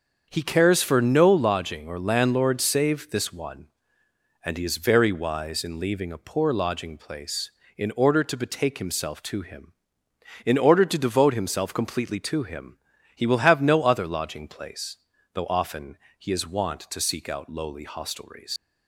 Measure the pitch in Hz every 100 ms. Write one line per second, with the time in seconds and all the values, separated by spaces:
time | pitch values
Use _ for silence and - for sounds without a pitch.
0 | _ _ _ 160 143 165 170 175 - 131
1 | 120 135 175 190 113 98 87 80 78 87
2 | 92 117 127 127 131 127 - 139 151 147
3 | - 104 - 87 76 67 73 _ _ _
4 | _ _ _ _ 87 85 87 85 113 113
5 | 113 87 82 78 78 78 85 82 95 98
6 | 90 80 - 156 156 113 87 87 85 76
7 | - 76 73 - - _ _ - 104 120
8 | 135 151 151 127 123 - 143 - 92 -
9 | 78 76 - 107 87 76 78 _ _ _
10 | _ _ - - - 127 135 175 190 165
11 | 127 120 143 117 95 - 95 - 113 -
12 | 117 101 - 156 110 78 65 _ _ _
13 | _ _ 117 123 143 156 143 156 127 120
14 | 85 82 78 76 73 - 76 - - -
15 | _ _ _ 92 85 90 90 78 71 -
16 | _ _ - 92 85 98 92 73 - 95
17 | - 82 - 73 - 80 78 71 73 -
18 | 76 - - - - - _ _